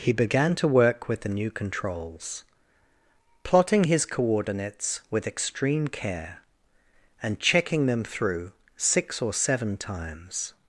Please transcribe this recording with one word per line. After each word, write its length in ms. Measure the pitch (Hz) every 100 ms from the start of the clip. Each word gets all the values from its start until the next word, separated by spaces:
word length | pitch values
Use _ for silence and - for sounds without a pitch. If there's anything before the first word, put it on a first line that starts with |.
He 120 | -
began 420 | 117 113 131 156
to 120 | 175 160
work 400 | 131 120 - -
with 140 | 113
the 80 | 101
new 220 | 101 107
controls, 920 | - 101 - 101 87 82 82 - - _ _ _ _ _ _ _ _ _ _
plotting 400 | - 180 180 208
his 240 | 160 160 -
coordinates 960 | - 117 107 104 98 101 - - - _
with 180 | 110 104
extreme 600 | - - - 135 151 147
care 520 | - 104 87 82 87 _ _ _ _ _ _ _ _
and 160 | 113 104
checking 480 | - 175 170 160 131
them 200 | 117 107
through 460 | - 107 87 90 _ _ -
six 440 | - 180 - -
or 120 | 117
seven 420 | - - 127 110 98
times. 760 | - 92 82 80 87 - - _